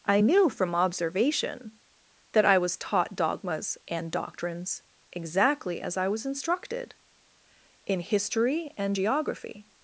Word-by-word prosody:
I 200 +1 +5
knew 340 - +6
from 185 -7 -2
observation 185 - 0 0.6
that 215 -1 +5
I 195 -2 +8
was 180 0 +1
taught 190 0 -1
dogmas 160 0 -2
and 165 -1 -5
doctrines 175 +1 -4 0.3
exactly 180 - +1
as 180 - -4
I 185 +1 +1
was 220 +5 -2
instructed 350 - -3 0.9
in 190 -3 -1
history 235 - 0
and 200 0 -1
geography. 210 0 -2
200 Hz, 120 wpm, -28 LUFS, 180-255 Hz, 0.9 s, I